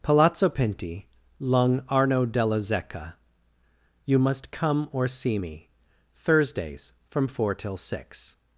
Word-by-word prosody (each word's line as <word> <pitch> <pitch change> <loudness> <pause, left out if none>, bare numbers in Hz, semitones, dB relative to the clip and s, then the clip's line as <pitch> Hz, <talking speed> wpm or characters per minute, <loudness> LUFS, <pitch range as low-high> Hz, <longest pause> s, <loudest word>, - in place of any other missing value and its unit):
Palazzo 165 +5 +5
Pinti, 100 - -4 0.3
Lung' 125 0 +3
Arno 135 -1 +3
della 110 -2 +1
Zecca. 105 -3 -4 0.9
You 135 -1 +4
must 135 0 0
come 150 -2 -1
or 130 -2 0
see 125 -3 0
me. 80 -6 -8 0.5
Thursdays 140 - 0 0.2
from 135 - 0
four 115 -6 -1
till 100 0 -7
six." - - -6
130 Hz, 120 wpm, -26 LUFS, 105-135 Hz, 0.9 s, Palazzo